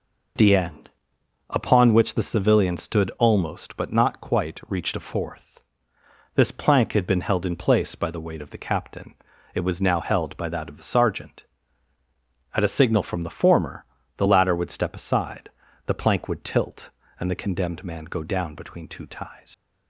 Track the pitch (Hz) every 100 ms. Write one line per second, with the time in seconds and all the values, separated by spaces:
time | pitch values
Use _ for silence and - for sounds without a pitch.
0 | _ _ _ - 104 98 87 73 - _
1 | _ _ _ _ _ - - 123 123 110
2 | 113 - - 107 98 107 92 87 - 107
3 | 92 - 117 107 80 82 - - 82 113
4 | 123 - - 117 80 - - 95 - 87
5 | - 107 85 - _ _ _ _ _ _
6 | _ _ _ - 123 - - 143 110 107
7 | 92 92 - 92 90 87 - 117 85 -
8 | 82 82 80 80 76 78 - 98 - -
9 | - _ _ _ _ 101 90 85 95 87
10 | - 95 80 - 82 82 78 76 - 123
11 | 120 - - - _ _ _ _ _ _
12 | _ _ _ _ _ - 101 - 127 110
13 | - 87 82 - 180 143 78 - _ _
14 | _ - 98 98 90 87 87 - 87 -
15 | - 120 - - - _ _ _ - -
16 | 113 98 - 85 - 120 - - - _
17 | _ _ 92 90 101 87 87 82 95 82
18 | 80 82 78 92 82 76 - 85 78 -
19 | - - - - - - _ _